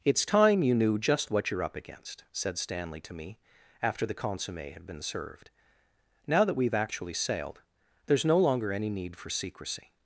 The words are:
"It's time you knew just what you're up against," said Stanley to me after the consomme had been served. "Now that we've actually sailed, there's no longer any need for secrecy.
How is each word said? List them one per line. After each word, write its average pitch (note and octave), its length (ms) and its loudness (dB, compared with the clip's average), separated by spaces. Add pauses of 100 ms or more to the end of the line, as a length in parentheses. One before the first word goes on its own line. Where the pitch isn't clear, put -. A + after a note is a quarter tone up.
"It's - 220 2
time G#3 380 6
you B2 100 6
knew A2 240 4
just C#3+ 320 0
what G#2 220 0
you're F#2 100 -2
up E2 140 -4
against," - 560 -14
said - 260 -4
Stanley E2+ 440 -6
to - 120 -14
me D#2+ 240 -10 (460)
after A2+ 240 0
the G#2 80 -4
consomme E2+ 580 -6
had E2+ 140 -16
been D2+ 160 -10
served. - 480 -10 (760)
"Now E3 180 4
that G3 120 0
we've B2 180 2
actually G#2 400 -4
sailed, D2+ 480 -4 (460)
there's C#3+ 180 2
no D#3+ 140 6
longer B2+ 340 2
any G#2+ 160 -2
need F2+ 260 -6
for - 140 -14
secrecy. - 640 -8 (140)